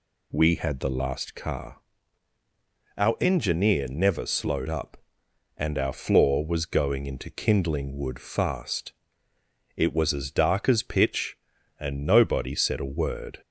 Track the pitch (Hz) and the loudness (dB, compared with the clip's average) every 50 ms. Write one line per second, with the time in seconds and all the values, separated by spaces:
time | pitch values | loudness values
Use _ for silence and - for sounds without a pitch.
0 | _ _ _ _ _ _ - 76 80 82 85 - - 78 71 67 - 69 65 64 | _ _ _ _ _ _ 2 4 4 4 4 2 0 -2 -2 -2 -2 -2 -2 -2
1 | 65 65 65 - - - _ - - - 71 64 60 57 - _ _ _ _ _ | -2 -2 -4 -6 -8 -12 _ -8 -6 -6 -6 -6 -8 -12 -16 _ _ _ _ _
2 | _ _ _ _ _ _ _ _ _ _ _ _ _ _ _ _ _ _ _ - | _ _ _ _ _ _ _ _ _ _ _ _ _ _ _ _ _ _ _ 0
3 | 101 107 92 - 120 180 190 170 110 98 80 82 98 110 95 73 67 64 65 76 | 2 2 2 2 2 2 2 2 2 2 2 4 4 4 4 2 0 -2 -2 2
4 | 92 98 85 69 60 - - - - 80 73 69 65 80 80 71 - _ - - | 2 2 2 0 -6 -4 -6 -4 -2 -2 -2 -2 -2 -2 -4 -4 -6 _ -14 -20
5 | _ _ _ _ _ _ _ _ _ _ _ - - 76 73 71 67 69 65 - | _ _ _ _ _ _ _ _ _ _ _ -4 -4 -2 0 0 -2 -2 -4 -6
6 | - - 101 90 76 69 69 69 76 78 85 82 80 _ - 80 73 69 69 67 | -2 4 4 6 6 6 2 0 0 -2 -2 -2 -2 _ 0 0 0 0 -2 -4
7 | 69 69 67 65 - - - - - - 107 101 85 85 78 71 67 69 67 69 | -4 -6 -8 -8 -10 -12 -12 -4 0 2 2 4 2 0 -2 -2 -4 -6 -6 -4
8 | 69 65 64 - - - - - 92 80 67 60 57 - - - _ - _ _ | -4 -6 -6 -8 -14 -6 -4 -2 -2 -2 -2 -6 -8 -8 -10 -10 _ -14 _ _
9 | _ _ _ _ _ _ _ _ _ _ _ _ _ _ _ - 82 82 67 80 | _ _ _ _ _ _ _ _ _ _ _ _ _ _ _ 0 0 2 2 0
10 | 78 76 73 71 65 69 _ - 78 82 90 101 - - 123 113 - _ - 95 | 0 0 -2 -4 -6 -4 _ 2 2 2 2 0 2 0 0 0 -2 _ 2 2
11 | 107 - - - - - - _ _ _ _ _ _ _ _ _ 76 71 71 69 | 2 2 0 -6 -8 -8 -10 _ _ _ _ _ _ _ _ _ -6 -4 -4 -2
12 | 71 78 98 120 113 - 73 67 62 65 67 - - - 67 64 67 67 71 80 | 0 4 6 6 6 4 2 -2 -2 -2 -2 -2 -2 -2 -2 -4 -4 -4 -2 -2
13 | 80 69 62 57 58 58 - - _ _ | -2 -2 -2 -6 -8 -10 -12 -14 _ _